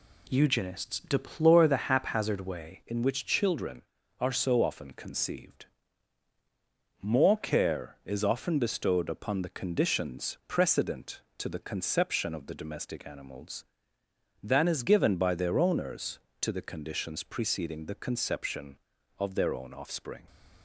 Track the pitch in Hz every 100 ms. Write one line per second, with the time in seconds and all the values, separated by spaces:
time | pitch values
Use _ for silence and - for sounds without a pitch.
0 | - - - 131 147 120 92 92 - -
1 | - 139 - - 160 170 160 131 - 131
2 | - 110 107 98 92 87 80 90 - 117
3 | 127 135 - - 196 151 82 62 _ _
4 | _ _ 127 127 135 123 85 - 69 -
5 | - - - 71 64 - - _ _ _
6 | _ _ _ _ _ _ _ _ _ _
7 | 101 120 170 208 - 123 90 73 62 -
8 | - 101 101 117 - 151 120 - 98 90
9 | 82 80 - 98 90 - 92 85 175 -
10 | 78 64 - - - - 180 - 92 69
11 | - - _ - 101 87 - 98 - -
12 | - - 87 80 71 78 78 76 - 80
13 | 76 71 67 65 76 - - _ _ _
14 | _ _ _ _ 107 131 170 151 120 202
15 | 131 90 92 87 87 104 180 151 69 58
16 | - - _ _ - 92 - 82 76 78
17 | - 80 - - 110 - 82 78 78 -
18 | - 123 - 82 - - 71 71 _ _
19 | _ _ 101 95 87 65 64 67 71 -
20 | 71 65 67 - - -